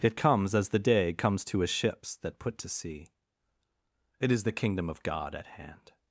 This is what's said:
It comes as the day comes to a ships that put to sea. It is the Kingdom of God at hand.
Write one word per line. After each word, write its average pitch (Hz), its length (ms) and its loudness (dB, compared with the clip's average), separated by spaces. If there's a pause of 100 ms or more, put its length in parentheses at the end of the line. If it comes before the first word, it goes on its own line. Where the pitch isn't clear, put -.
It 113 160 2
comes 107 380 4
as 104 140 4
the 110 100 2
day 101 340 4
comes 98 320 0
to 98 160 0
a 87 60 2
ships - 500 -4
that - 220 -10
put - 200 -6
to - 100 -12
sea. 76 400 -10 (1080)
It 127 120 2
is 117 120 2
the 110 80 2
Kingdom 92 380 0
of - 140 -10
God 76 320 -4
at 76 100 -10
hand. - 460 -18 (180)